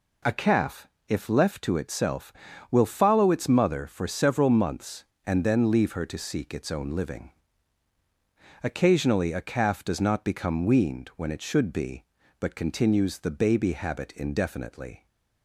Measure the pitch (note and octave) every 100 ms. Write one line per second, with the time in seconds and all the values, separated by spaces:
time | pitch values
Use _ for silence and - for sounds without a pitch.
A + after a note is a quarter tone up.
0 | _ _ B2 - G3+ D3+ E2 - - _
1 | _ G#2 - A#2 G3 - - E2+ C2+ -
2 | F#2+ C2+ - - - - - A#2+ A2 -
3 | G3 A3 G3 E3 - B2 G2+ C#2+ D2 -
4 | F2+ - C#3+ C#3 C#3 A#2 F2 B1+ - -
5 | _ _ - F#2+ G#2+ A2+ A2+ A2+ G#2+ F#2
6 | D#2+ F2 - E2 - C#2+ - D2+ C#2 E2
7 | D#2 C#2 - _ _ _ _ _ _ _
8 | _ _ _ _ - - B2 - F3+ F3
9 | C3 G2+ E2+ E2+ - B2+ G#2+ G2 - E2
10 | G2+ G#2 G#2 - F2+ E2 F2+ C3 E2 C2
11 | B1+ - D#2+ D#2 - D3+ G#2+ D#2 C2 C2
12 | _ _ _ _ F2+ - E2 - A2+ G#2
13 | F#2+ - F2 D2+ G#2+ A2+ G2+ E2 F2 D2+
14 | C#2 - D2 D2 F2+ - A#1 - B1+ A#1+
15 | _ _ _ _